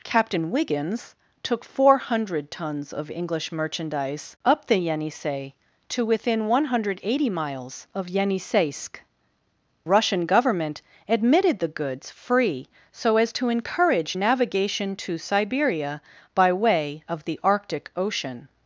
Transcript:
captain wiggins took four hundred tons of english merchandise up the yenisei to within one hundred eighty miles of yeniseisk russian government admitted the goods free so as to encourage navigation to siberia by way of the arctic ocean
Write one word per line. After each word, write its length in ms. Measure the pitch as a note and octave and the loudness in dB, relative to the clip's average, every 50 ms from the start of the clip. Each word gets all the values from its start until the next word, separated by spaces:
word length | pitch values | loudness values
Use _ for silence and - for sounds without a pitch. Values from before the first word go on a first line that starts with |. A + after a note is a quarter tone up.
| _ | _
captain 460 | - - A3+ A3 - G#3 E3+ D#3+ D#3+ | 2 0 0 2 2 -2 -2 -2 0
wiggins 640 | G3+ C#4+ D#4+ - D#3 C#3+ C#3+ E3 G#3+ A#3+ - - _ _ _ _ _ _ - | 0 -2 0 0 -2 -2 -2 -2 -4 -6 -8 -14 _ _ _ _ _ _ -4
took 200 | - A#3+ A#3 - | -4 -4 -4 -4
four 360 | - - - C4+ C#4 C4+ C4 | -10 0 6 6 6 6 6
hundred 500 | - - A#3+ A3 A3 G3 F3+ D3+ D3 - | 4 -2 -2 -2 -2 -2 -2 -4 -4 -6
tons 420 | - - E3+ D3+ D3 D3 D3 - | -10 -8 -6 -4 -4 -6 -6 -6
of 200 | - - D#3 D3+ | -6 -8 -6 -6
english 400 | - - F3 E3 E3+ D#3+ - - | -6 -6 -4 -4 -4 -4 -4 -6
merchandise 840 | E3 D#3+ D#3 D#3 - - E3 D#3 D3+ C#3+ C#3 C3+ C#3+ D3+ - - - _ _ | -4 -4 -4 -4 -4 -6 -6 -4 -4 -2 -2 -4 -4 -8 -10 -16 -20 _ _
up 220 | A#3+ D4+ D4+ - | 2 2 2 2
the 220 | - A3+ F#3+ F3 | 0 0 2 2
yenisei 680 | E3 D#3 D3+ D#3 D#3 - - - D#3 C#3+ C#3 C#3 C#3 _ _ _ _ _ _ _ _ | 0 -2 -2 -2 -6 -8 -4 -4 -4 -4 -4 -6 -10 _ _ _ _ _ _ _ _
to 140 | - B3+ A#3 | -4 -2 0
within 440 | G#3+ A3+ G#3 - B3 A3+ A3 G#3+ | 0 0 0 0 -2 0 0 2
one 180 | G#3+ A#3 C4+ D#4 | 2 2 2 2
hundred 340 | C4 B3 A#3 G#3 G#3 F#3 F3+ - | 2 0 0 0 -2 -4 -4 -4
eighty 260 | G3+ B3+ D4 D4+ A#3 | -4 0 0 0 0
miles 580 | F#3 E3 D#3 C#3+ C#3 C3 B2 B2+ - - - _ _ | 0 -2 -4 -4 -6 -8 -8 -10 -14 -16 -20 _ _
of 140 | G3 F#3 | -8 -6
yeniseisk 920 | F3+ F3 G3 G3 G3 F#3+ F#3 - - - G#3+ F3 C#3+ C#3 - - - - - _ _ _ _ _ _ _ _ _ _ _ _ _ _ _ _ _ | -2 -2 0 0 0 0 -2 -4 0 2 2 2 2 -2 -10 -14 -16 -16 -18 _ _ _ _ _ _ _ _ _ _ _ _ _ _ _ _ _
russian 420 | D#3+ F#3+ G#3+ A3 - G#3 F3+ E3+ | 2 2 2 4 2 0 -2 0
government 560 | E3+ F#3 A3 B3 C4+ G#3 F3 D#3 D3+ D3 - _ _ _ _ _ | 2 2 2 4 2 0 0 -2 -4 -6 -10 _ _ _ _ _
admitted 520 | - A3+ G#3+ A3 A#3+ C#4 F4+ G4 F#4 B3+ F#3 | -2 0 2 4 4 4 6 4 2 2 0
the 80 | E3+ | -2
goods 420 | D#3 - - D3+ C3+ C3 C3+ - - | -4 -2 -4 -4 -4 -4 -8 -10 -18
free 600 | - - - - B3 B3+ B3+ G3+ D3 B2+ C#3 _ _ _ _ _ | -20 -20 -4 0 2 2 2 2 0 -4 -8 _ _ _ _ _
so 240 | _ - - A#3 A3 | _ -2 0 4 4
as 160 | A3 A3+ A3+ - | 4 4 2 0
to 160 | - C4 A#3+ | -2 -2 0
encourage 680 | A#3 A#3 A3+ - - - F4+ F4 C4 F3 D#3 - - | 0 -2 -2 -4 0 2 4 4 4 2 0 -2 -2
navigation 800 | F#3 G3 A3 C4 B3 B3 G3+ - F#3+ G3 G3+ - - G3+ G3 G3 | 0 2 2 4 2 2 0 2 0 0 0 -2 -4 -4 -4 -4
to 220 | F#3+ - - E3+ D#3+ | -6 -6 -6 -6 -6
siberia 800 | - - G#3+ G3+ G#3+ G3+ B3+ C4+ D4+ C4+ F3+ D#3 C#3+ C#3+ D3 D3 _ - - - _ _ | -4 0 0 0 0 0 -2 0 0 0 0 -2 -4 -4 -6 -8 _ -20 -20 -20 _ _
by 200 | _ G3 F#3 F#3 | _ 4 4 4
way 500 | F3+ F#3+ A3 A#3 G3 D#3+ D3 D3 C#3+ D#3 _ | 4 4 4 4 4 4 0 -2 -8 -10 _
of 180 | - E3+ D#3+ - | -8 -8 -6 -4
the 140 | - D#3 - | -6 -6 0
arctic 480 | - F#3+ G3+ G3+ - - D#3+ C#3+ _ - _ | 2 2 2 2 -2 -6 -6 -6 _ -8 _
ocean 540 | F3+ F#3 G#3+ G3+ - - C3+ B2+ A#2+ C#3 - _ _ _ | -4 -4 -2 -4 -6 -8 -8 -10 -12 -16 -20 _ _ _